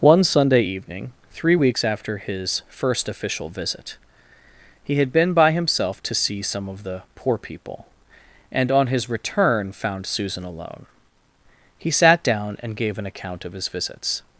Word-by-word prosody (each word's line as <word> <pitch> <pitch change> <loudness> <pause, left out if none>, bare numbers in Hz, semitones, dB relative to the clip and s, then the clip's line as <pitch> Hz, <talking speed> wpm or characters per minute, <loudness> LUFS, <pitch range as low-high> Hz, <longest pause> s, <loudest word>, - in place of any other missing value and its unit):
One 160 +6 +9
Sunday 135 -7 +5
evening 95 +2 -6 0.2
three 170 +1 +4
weeks 130 -7 +3
after 105 -2 -3
his 95 -1 -3
first - - -2
official - - -5
visit - - -6 0.9
he 145 0 -2
had 140 -2 +3
been 165 +5 +4
by 160 -2 +7
himself 170 -1 0
to - - -4
see 100 0 +1
some 100 0 -4
of 95 +1 -12
the 95 -1 -8
poor - - -1
people, - - -14 0.7
and 130 0 +1
on 135 -1 +4
his 125 -1 -1
return 115 - +1
found 100 -2 -6
Susan 95 -3 -3
alone. 85 -2 -13 0.9
He 165 - -4
sat 165 +2 +7
down 105 -4 -1
and 110 -3 -8
gave 105 -2 -3
an 105 - -6
account 90 -3 -10
of 90 - -10
his 95 -1 -4
visits. - - -3
110 Hz, 165 wpm, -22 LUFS, 95-145 Hz, 0.9 s, One